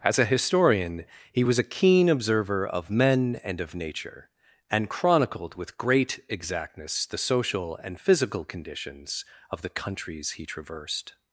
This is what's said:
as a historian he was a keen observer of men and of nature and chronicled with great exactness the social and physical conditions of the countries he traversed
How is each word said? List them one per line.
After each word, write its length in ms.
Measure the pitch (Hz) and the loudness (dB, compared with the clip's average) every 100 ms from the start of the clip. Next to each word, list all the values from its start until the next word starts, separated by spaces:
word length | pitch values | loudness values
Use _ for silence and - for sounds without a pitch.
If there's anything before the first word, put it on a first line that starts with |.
as 140 | - 107 | 2 2
a 80 | |
historian 800 | 110 131 - 185 170 104 87 85 - - - | 4 2 2 4 6 4 0 -6 -10 -20 -4
he 120 | - | 0
was 160 | 123 120 | 2 2
a 60 | |
keen 440 | 117 - 190 185 175 | 0 2 6 6 6
observer 580 | 143 110 110 98 98 98 | 2 2 0 0 -2 -2
of 240 | 90 87 | -4 -2
men 480 | 107 135 131 123 120 | 2 4 4 0 -2
and 160 | - 87 | -6 -6
of 140 | 85 | -6
nature 560 | 87 82 - - - _ _ _ _ _ | -6 -8 -8 -12 -16 _ _ _ _ _
and 180 | 107 107 | -2 -2
chronicled 680 | - 180 165 127 - 85 92 | 0 4 6 4 -2 -10 -8
with 200 | 90 - | -10 -6
great 480 | 117 131 127 - - | 2 2 2 -4 -8
exactness 760 | 90 85 87 80 - 76 - | -8 -4 -6 -6 -12 -8 -8
the 140 | - 104 | -6 -6
social 580 | - 127 120 98 85 80 | 0 0 0 -4 -6 -8
and 240 | - 90 | -10 -4
physical 460 | - 175 123 95 | 2 4 2 -4
conditions 800 | 78 87 78 73 - 69 71 - - - _ | -8 -10 -10 -12 -12 -14 -12 -12 -12 -20 _
of 100 | - | -10
the 80 | - | -8
countries 640 | - - 95 - 80 76 | -8 -6 -8 -10 -8 -8
he 120 | - | -10
traversed 680 | 80 - 76 80 76 - - _ _ | -10 -10 -10 -12 -8 -10 -10 _ _